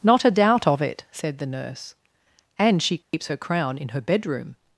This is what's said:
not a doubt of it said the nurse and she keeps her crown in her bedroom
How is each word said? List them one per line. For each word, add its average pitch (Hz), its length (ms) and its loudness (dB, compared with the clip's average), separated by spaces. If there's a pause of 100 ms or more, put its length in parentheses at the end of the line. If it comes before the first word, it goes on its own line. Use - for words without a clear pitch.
not 233 220 6
a 247 60 6
doubt 214 340 4
of 143 160 4
it - 300 -6
said 147 260 -8
the 143 80 -8
nurse 131 480 -10 (640)
and 202 240 4
she - 160 -2
keeps - 300 -8
her 143 120 -6
crown 143 400 -2
in 139 120 -8
her 127 120 -4
bedroom 135 540 -2 (220)